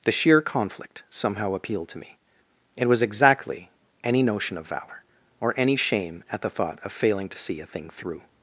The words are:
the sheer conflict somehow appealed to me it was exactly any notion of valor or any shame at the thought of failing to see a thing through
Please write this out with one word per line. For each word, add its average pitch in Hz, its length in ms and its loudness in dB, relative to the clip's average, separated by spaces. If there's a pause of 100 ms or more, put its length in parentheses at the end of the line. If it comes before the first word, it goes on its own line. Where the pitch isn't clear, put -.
the 117 80 2
sheer 156 300 6
conflict - 680 -6
somehow 101 440 -2
appealed 92 360 -4
to - 100 -14
me - 180 -20 (600)
it 123 100 0
was 120 160 6
exactly 110 680 2 (320)
any 123 200 2
notion 104 340 -2
of 80 100 -10
valor - 360 -10 (380)
or 120 160 0
any 131 180 2
shame 87 560 -2
at 104 100 -6
the 110 80 -4
thought 80 360 -4
of - 80 -8
failing 98 360 0
to - 80 -10
see 82 220 -2
a 80 60 -12
thing 80 240 -10
through 80 320 -10 (220)